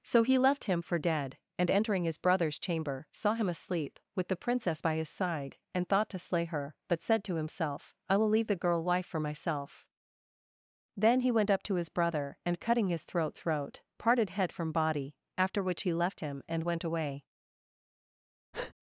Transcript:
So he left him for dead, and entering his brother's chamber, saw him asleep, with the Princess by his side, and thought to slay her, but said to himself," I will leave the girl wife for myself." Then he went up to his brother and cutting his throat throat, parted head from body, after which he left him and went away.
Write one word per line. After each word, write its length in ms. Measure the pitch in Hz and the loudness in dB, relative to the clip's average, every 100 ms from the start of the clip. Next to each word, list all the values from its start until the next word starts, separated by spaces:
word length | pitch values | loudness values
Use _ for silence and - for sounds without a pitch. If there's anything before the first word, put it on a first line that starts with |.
So 200 | - 233 | 4 2
he 140 | 233 262 | 4 4
left 280 | 262 285 | 4 2
him 160 | - 170 | 0 0
for 180 | - 170 | 0 -2
dead, 380 | 170 156 135 - _ - | 0 -2 -4 -8 _ -2
and 120 | 180 | 2
entering 360 | 202 220 190 | 2 2 0
his 120 | 170 156 | 0 0
brother's 420 | 180 180 160 - | 2 2 2 -2
chamber, 480 | - 165 147 135 - | -2 -2 -2 -6 -8
saw 220 | - 208 | -2 -2
him 160 | 226 196 | 0 0
asleep, 500 | 170 - 175 143 - _ | -2 -2 -2 -2 -8 _
with 120 | - 175 | -4 -2
the 80 | |
Princess 460 | 185 - 247 - 160 | -2 0 0 0 0
by 160 | 165 | 0
his 140 | 160 160 | 0 -2
side, 480 | - 185 160 139 - _ | -2 -2 -2 -6 -12 _
and 140 | 185 180 | -4 2
thought 200 | 190 214 | 0 0
to 80 | 180 | -6
slay 260 | - 170 | -2 -2
her, 320 | 165 160 143 - _ | 0 -4 -6 -10 _
but 160 | 170 | -2
said 220 | - 220 | 2 0
to 100 | 196 | 0
himself," 600 | 165 156 - 156 143 - _ - | -2 -2 -2 -2 -2 -10 _ 0
I 80 | 202 | 2
will 120 | 214 | 4
leave 180 | 214 220 | 2 2
the 100 | 185 | 0
girl 260 | 175 170 | 0 0
wife 240 | 165 180 - | 2 0 -2
for 140 | 160 | -4
myself." 680 | 151 151 180 147 139 - _ _ _ _ _ _ _ _ _ _ _ - | -2 -2 -2 -4 -6 -14 _ _ _ _ _ _ _ _ _ _ _ 0
Then 240 | 214 254 | 2 4
he 120 | 247 | 2
went 180 | 226 208 | 2 2
up 120 | 196 | 0
to 100 | - | 2
his 140 | 180 170 | -2 0
brother 500 | - 170 160 139 - | 0 0 0 -4 -6
and 160 | 175 175 | -4 -4
cutting 280 | - 240 196 | 0 0 2
his 160 | 170 | -2
throat 300 | - 175 156 - | -2 -2 -2 -4
throat, 460 | 170 151 143 - _ _ | -2 -2 -4 -10 _ _
parted 320 | 226 247 196 | 0 2 0
head 220 | 175 175 | 0 -2
from 200 | - 160 | -2 -2
body, 440 | 160 160 151 139 - _ - | 0 0 -2 -6 -12 _ -4
after 260 | 185 208 | -2 0
which 200 | 185 175 | -2 -2
he 120 | 185 | 0
left 260 | 165 175 - | 0 0 -2
him 260 | 151 139 - | -6 -6 -4
and 160 | 165 | -2
went 220 | 165 170 | -2 -2
away. 420 | 165 165 151 143 _ _ _ _ _ _ _ _ _ _ _ _ _ - - _ | -2 -2 -2 -6 _ _ _ _ _ _ _ _ _ _ _ _ _ -10 -10 _